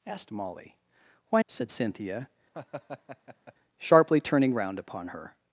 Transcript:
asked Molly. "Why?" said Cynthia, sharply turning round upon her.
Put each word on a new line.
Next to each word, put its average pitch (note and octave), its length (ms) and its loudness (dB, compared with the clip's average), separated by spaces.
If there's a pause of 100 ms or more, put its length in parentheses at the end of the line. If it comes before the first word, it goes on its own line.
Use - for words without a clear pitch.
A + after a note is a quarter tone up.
asked - 240 -12
Molly. F#2+ 480 -10 (500)
"Why?" A3 160 4
said - 240 -6
Cynthia, G#2+ 580 -4 (1500)
sharply D#3+ 420 6
turning C3+ 340 2
round F#2+ 240 -4
upon F#2 300 -12
her. D#2+ 280 -14 (160)